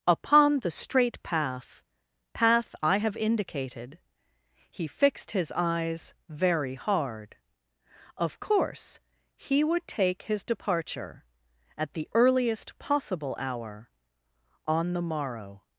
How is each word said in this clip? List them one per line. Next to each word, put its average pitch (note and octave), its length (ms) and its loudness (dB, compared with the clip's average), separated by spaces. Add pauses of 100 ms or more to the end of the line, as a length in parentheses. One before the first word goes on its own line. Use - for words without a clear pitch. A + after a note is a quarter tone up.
Upon D4 540 6
the E3+ 100 -2
straight - 500 0
path C3+ 640 -4 (500)
path A#3 480 2
I E3 160 2
have G#3 180 0
indicated, D3+ 840 -2 (720)
he D#3+ 160 -4
fixed - 440 0
his F3+ 240 -2
eyes E3 600 -2 (120)
very D3+ 460 0
hard; C3 600 -2 (840)
of - 220 -2
course - 600 0 (360)
he C#4+ 280 0
would E4 220 0
take F#3 380 0
his G#3+ 200 -2
departure D#3+ 800 -4 (540)
at D3+ 160 -6
the D#3 220 -6
earliest B3 640 2
possible E3 580 -2
hour A#2 540 -6 (760)
on E3 280 0
the F3 80 -2
morrow. B2 640 -6 (160)